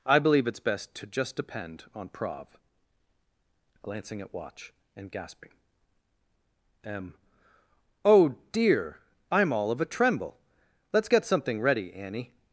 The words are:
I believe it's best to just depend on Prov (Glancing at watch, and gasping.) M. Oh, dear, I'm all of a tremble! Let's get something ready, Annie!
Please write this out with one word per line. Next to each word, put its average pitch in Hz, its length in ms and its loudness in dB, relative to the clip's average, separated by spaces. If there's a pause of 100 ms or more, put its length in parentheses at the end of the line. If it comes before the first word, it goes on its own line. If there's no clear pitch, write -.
I 135 120 6
believe 147 300 4
it's 113 120 -6
best - 360 -4
to - 100 -14
just 123 300 -6
depend 85 480 -10 (100)
on 98 160 -10
Prov - 480 -10 (1300)
(Glancing 104 360 -10
at 98 140 -12
watch, - 400 -12 (220)
and 98 160 -14
gasping.) - 400 -12 (1300)
M. 98 300 -10 (880)
Oh, 185 340 6 (140)
dear, 139 460 2 (340)
I'm 180 220 4
all 104 160 0
of 120 100 -2
a 160 60 0
tremble! 156 540 -2 (520)
Let's - 160 0
get - 200 2
something 131 340 -2
ready, 110 340 -2
Annie! 101 380 -10 (220)